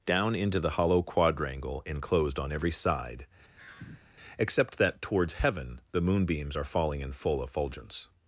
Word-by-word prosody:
Down 100 +6 +3
into 100 -3 0
the 85 - -1
hollow 90 +1 +3
quadrangle 75 -6 0
enclosed 75 -1 -1
on 70 +2 -5
every 85 +3 -1
side, 65 -7 +1 1.1
except - - +4
that - - +2
towards 90 -4 +1
heaven - - -2
the 90 - 0
moonbeams 85 -6 0
are 75 -1 -3
falling 75 -2 -1
in 65 0 -7
full 65 - -2
effulgence. 70 -4 -5
80 Hz, 145 wpm, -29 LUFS, 70-90 Hz, 1.1 s, except